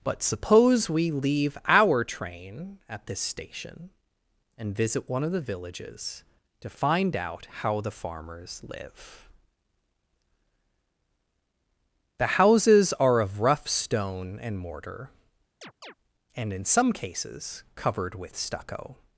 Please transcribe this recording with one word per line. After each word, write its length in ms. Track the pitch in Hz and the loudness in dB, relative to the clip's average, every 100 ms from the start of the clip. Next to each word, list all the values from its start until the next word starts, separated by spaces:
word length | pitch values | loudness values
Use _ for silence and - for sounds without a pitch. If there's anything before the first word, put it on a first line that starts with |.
But 200 | 135 - | -4 -2
suppose 640 | - - - 214 247 247 - | -2 -4 6 8 8 4 2
we 220 | 160 170 | 0 0
leave 460 | 143 135 147 143 - - | 0 0 2 0 -2 4
our 360 | 185 214 127 | 6 6 4
train 760 | 117 - 87 87 92 113 190 196 - | 0 -6 -8 -10 -14 -12 -14 -16 -12
at 160 | 107 | -12
this 140 | - - | -8 -6
station, 720 | - - - - - - 175 _ _ _ _ _ _ - | -6 -6 -10 -12 -12 -14 -18 _ _ _ _ _ _ -8
and 180 | 107 | -6
visit 340 | 101 113 135 - | 0 0 0 -2
one 140 | 127 | -2
of 80 | 156 | -2
the 100 | 185 | -2
villages 840 | 120 92 90 - - 58 - - _ _ _ _ | -4 -6 -8 -10 -12 -10 -12 -12 _ _ _ _
to 100 | 107 | -16
find 460 | - 143 170 196 | -2 0 2 2
out 320 | 101 87 85 - - | -2 -6 -10 -14 -4
how 200 | 113 107 | -2 0
the 100 | 117 | -4
farmers 680 | - 85 82 80 85 87 - - | -8 -10 -10 -12 -12 -14 -14 -12
live. 600 | - - - - - - - _ _ _ _ _ _ _ _ _ _ _ _ _ _ _ _ _ _ _ _ _ _ _ _ _ _ _ - | -12 -12 -16 -20 -20 -20 -20 _ _ _ _ _ _ _ _ _ _ _ _ _ _ _ _ _ _ _ _ _ _ _ _ _ _ _ -2
The 80 | 123 | 0
houses 680 | - 202 226 233 208 196 | 6 8 8 8 8 6
are 260 | - 131 120 | 2 4 4
of 220 | 101 101 | 2 2
rough 260 | 117 147 - | 2 2 0
stone 720 | - - 113 98 92 92 104 | -6 -2 -2 -2 -6 -8 -8
and 180 | 120 98 | -8 -6
mortar, 500 | 87 78 92 92 135 _ _ _ _ _ - _ - - _ _ _ - | -8 -10 -12 -12 -16 _ _ _ _ _ -20 _ -20 -20 _ _ _ -8
and 160 | 107 | -6
in 140 | 95 98 | -4 2
some 260 | - 254 | 2 2
cases 720 | - - - 107 - - - - - | 0 -6 -8 -10 -10 -12 -14 -18 -4
covered 400 | 127 104 90 92 | -2 -2 -4 -6
with 200 | 87 - | -12 -8
stucco. 600 | - - - - - 131 _ | -8 -8 -8 -12 -12 -18 _